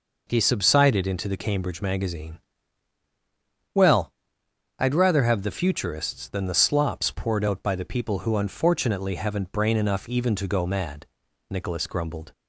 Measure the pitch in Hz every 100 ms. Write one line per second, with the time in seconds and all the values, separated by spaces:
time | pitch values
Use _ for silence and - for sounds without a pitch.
0 | _ _ _ 120 - 113 - 143 143 104
1 | 92 90 101 98 - 98 92 85 98 95
2 | 92 82 80 80 _ _ _ _ _ _
3 | _ _ _ _ _ _ _ 196 185 110
4 | - _ _ _ _ _ _ _ 135 147
5 | 185 156 120 113 98 - 185 - 87 78
6 | - - - 101 92 85 - 147 143 92
7 | - - 117 107 104 98 104 92 90 120
8 | 117 95 113 107 101 - 165 170 123 95
9 | 98 92 101 101 95 104 107 113 104 98
10 | - 123 120 101 95 95 90 95 82 73
11 | - _ _ _ _ 95 90 82 - 92
12 | 82 80 78 _